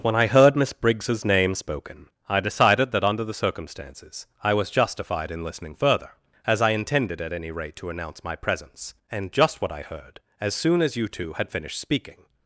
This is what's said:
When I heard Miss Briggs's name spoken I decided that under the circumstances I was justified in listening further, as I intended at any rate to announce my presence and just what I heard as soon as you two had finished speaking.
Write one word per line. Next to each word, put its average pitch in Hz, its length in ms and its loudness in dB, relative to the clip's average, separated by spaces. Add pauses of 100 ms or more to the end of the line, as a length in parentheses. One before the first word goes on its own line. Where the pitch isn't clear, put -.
When 113 140 0
I 113 100 4
heard 135 320 8
Miss 139 160 0
Briggs's 113 540 0
name 95 280 4
spoken - 520 -10 (220)
I 98 100 2
decided 107 540 4
that 98 100 0
under 107 220 0
the 107 100 -6
circumstances - 920 -8 (140)
I 104 100 4
was 104 160 2
justified 90 640 -2
in 82 120 -6
listening 80 320 -10
further, 139 360 0 (340)
as 110 160 2
I 110 80 4
intended 110 500 0
at 82 140 -6
any 82 180 -8
rate 80 260 -8
to 90 120 -10
announce 82 340 -10
my 82 120 -6
presence - 580 -6 (180)
and 98 220 -6
just 151 260 4
what 87 120 -2
I 76 100 -10
heard - 380 -14 (200)
as 104 140 -2
soon 170 300 2
as 143 140 -2
you 113 100 -2
two 82 260 -8
had - 160 -4
finished - 320 -8
speaking. - 460 -6 (200)